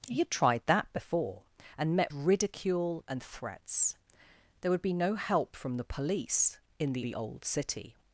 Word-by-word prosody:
He 255 - -3
had 340 - +2
tried 120 -2 +4
that - - +4
before, - - -3 0.3
and 160 +3 +1
met 180 -5 +2
ridicule 175 +1 +1
and 130 -2 -5
threats. - - 0 0.7
There 180 - +1
would 180 -1 +2
be 190 -2 0
no 175 +4 +1
help 200 - 0
from 125 -2 -5
the 120 - -4
police 160 +12 +2 0.2
in 145 -3 0
the 125 -1 -3
the 120 -1 -5
Old 110 -2 -7
City. - - -3
170 Hz, 170 wpm, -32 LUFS, 130-185 Hz, 0.7 s, tried